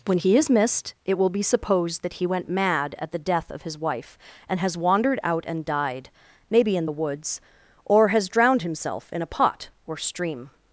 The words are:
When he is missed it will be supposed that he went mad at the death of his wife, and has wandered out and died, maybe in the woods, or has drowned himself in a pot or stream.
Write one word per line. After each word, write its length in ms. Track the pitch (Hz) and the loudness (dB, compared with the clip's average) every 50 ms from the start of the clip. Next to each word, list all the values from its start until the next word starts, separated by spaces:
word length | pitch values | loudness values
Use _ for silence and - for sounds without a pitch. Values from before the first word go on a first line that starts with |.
| _ | _
When 120 | - 185 | 0 0
he 180 | 180 - 190 202 | 2 4 4 4
is 140 | 269 311 - | 4 6 4
missed 440 | 254 214 208 233 - - - - - _ _ | 4 4 4 2 0 -4 -8 -10 -16 _ _
it 120 | - 190 | -4 0
will 120 | 175 190 185 | 2 2 0
be 140 | 180 202 202 | 0 -2 -4
supposed 580 | - - 220 - - 202 180 170 170 165 - - | -4 -6 -6 -2 0 0 0 0 -2 -6 -6 -8
that 100 | 180 - | -10 -6
he 120 | - 180 | -4 -4
went 240 | 175 185 180 - - | -2 -2 -4 -4 -4
mad 460 | 175 196 196 190 170 143 143 147 - - | -4 -2 -2 0 -2 -2 -4 -6 -8 -10
at 120 | 160 156 | -10 -8
the 80 | - 165 | -8 -6
death 320 | 151 185 180 170 - - | -2 0 -2 -2 -2 -6
of 100 | - 151 | -14 -10
his 160 | - 165 151 | -10 -10 -10
wife, 400 | 151 160 156 135 117 - - - _ - - - - - - | -4 -4 -4 -4 -4 -8 -14 -20 _ -20 -20 -20 -20 -8 -6
and 100 | 190 175 | -4 -2
has 180 | 185 190 165 | -2 -4 -2
wandered 420 | 170 165 180 190 202 233 269 269 - - | 0 2 2 2 4 2 0 0 0 -2
out 220 | 175 170 165 - | -2 -2 -2 -2
and 160 | - 165 160 156 | -4 -6 -6 -4
died, 460 | - 147 147 147 135 127 131 131 - _ _ - - _ _ _ _ | -4 -2 -2 -2 -2 -4 -8 -12 -16 _ _ -20 -20 _ _ _ _
maybe 260 | 214 233 247 214 190 | 2 2 4 4 0
in 120 | 180 165 | 0 -2
the 80 | 160 | -2
woods, 480 | 147 147 160 147 143 147 156 - - - _ _ _ _ _ _ _ _ _ | -2 -2 -4 -4 -4 -6 -8 -10 -10 -10 _ _ _ _ _ _ _ _ _
or 240 | - 202 214 220 196 | 4 6 6 6 6
has 200 | 202 220 196 185 | 4 2 0 2
drowned 340 | - 233 233 254 262 247 | 2 4 4 6 4 2
himself 460 | 165 170 160 - - 147 101 98 - _ | 0 -2 -6 -4 -6 -6 -6 -6 -10 _
in 100 | - 170 | -6 -6
a 40 | 170 | -6
pot 420 | - - - 277 - - _ - - _ _ _ | -6 0 2 2 2 2 _ -18 -18 _ _ _
or 100 | - 160 | -10 -10
stream. 540 | 147 - - - - 180 165 151 120 123 151 _ _ _ _ | -6 -6 -8 -4 -4 -4 -4 -4 -8 -12 -16 _ _ _ _